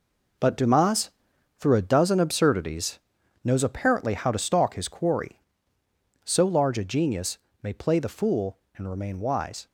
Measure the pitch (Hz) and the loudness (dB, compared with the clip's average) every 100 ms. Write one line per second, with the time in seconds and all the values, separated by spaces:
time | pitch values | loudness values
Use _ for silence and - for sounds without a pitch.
0 | _ _ _ _ 127 123 123 135 185 220 | _ _ _ _ -2 2 4 4 4 0
1 | - _ _ _ _ _ 147 113 92 131 | -6 _ _ _ _ _ 2 2 4 2
2 | 175 190 165 - 160 98 82 78 - - | 4 2 0 2 2 2 -4 -6 -8 -10
3 | _ _ _ _ 123 131 127 - - 247 | _ _ _ _ -2 0 0 0 0 0
4 | 113 98 127 117 - 180 135 - - - | -2 -2 -2 -2 0 0 0 -2 -12 -4
5 | 170 135 - - _ _ _ _ _ _ | -2 -2 -6 -14 _ _ _ _ _ _
6 | _ _ - - 185 170 139 117 92 135 | _ _ -4 2 2 4 2 0 -2 0
7 | 165 92 92 - _ _ 104 98 - 165 | 0 -2 -6 -10 _ _ -10 -4 0 0
8 | 139 - 220 139 98 - _ - 95 92 | -2 -4 -2 -2 -4 -8 _ -10 -8 -6
9 | 101 92 117 127 - - - | -6 -6 -4 -4 -4 -12 -16